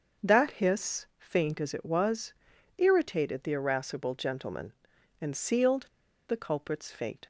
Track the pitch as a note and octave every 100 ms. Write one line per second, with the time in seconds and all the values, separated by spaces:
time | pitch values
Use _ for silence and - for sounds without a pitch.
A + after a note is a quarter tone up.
0 | _ _ G3 A3 C#4+ - F#3 G3 - -
1 | - _ - F3+ D#3 D#3 D3 - - E3
2 | G#3 A3+ - _ _ _ _ - F#4 F#4
3 | - E3+ C#3+ C3 - D3 C#3 C3 - C#3
4 | B2+ C3 C#3 C3 A2 D2 F2+ _ _ _
5 | _ _ D3+ C#3 - A#3+ B3+ C4 - _
6 | _ _ - A3+ - D3 - D3+ - -
7 | A2+ -